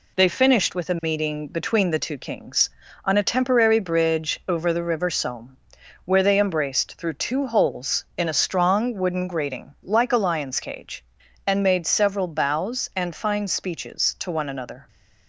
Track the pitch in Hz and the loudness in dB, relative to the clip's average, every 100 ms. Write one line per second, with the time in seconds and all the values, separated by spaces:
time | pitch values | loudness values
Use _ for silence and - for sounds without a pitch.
0 | _ - 185 - 262 240 - 185 165 175 | _ 2 2 4 4 4 2 -4 -2 -2
1 | 165 156 156 151 151 170 - 220 185 156 | -2 -2 -2 -4 -4 -6 0 2 2 0
2 | - 143 - 123 113 - - - - - | -4 -8 -8 -10 -6 -2 -2 -4 -20 -8
3 | - 202 202 247 254 247 226 220 180 165 | 0 0 2 0 2 4 4 4 2 2
4 | 165 160 160 - - 170 170 170 170 156 | 2 2 -2 -6 -2 0 0 0 0 -2
5 | 180 - 139 120 120 - _ - - - | -2 -2 -4 -6 -14 -20 _ -20 -20 -16
6 | - 190 190 202 202 165 139 131 - - | 2 4 6 4 4 0 -2 -4 -6 -4
7 | 170 147 - 262 262 226 156 127 131 - | -6 -4 -2 -2 2 4 4 0 -4 -6
8 | - - 170 151 - 185 175 202 240 214 | -6 -4 -2 0 0 2 4 2 0 0
9 | 185 180 180 170 143 127 - - - 214 | 0 0 -2 -2 -2 -6 -12 -18 0 2
10 | 247 240 190 160 139 - - - - - | 4 2 2 0 -2 -6 -8 -12 -12 -16
11 | _ _ _ - - 196 196 185 160 - | _ _ _ -6 -2 2 2 2 0 2
12 | 202 196 180 156 143 151 196 247 - - | 2 2 -4 -2 0 0 -2 -6 -6 -4
13 | 180 - 214 208 202 - 185 160 - - | -4 -4 -4 -2 -2 -4 -6 -8 -10 -4
14 | - - - 160 147 135 123 123 - _ | -4 -4 -4 -4 -4 -6 -8 -12 -18 _
15 | _ _ | _ _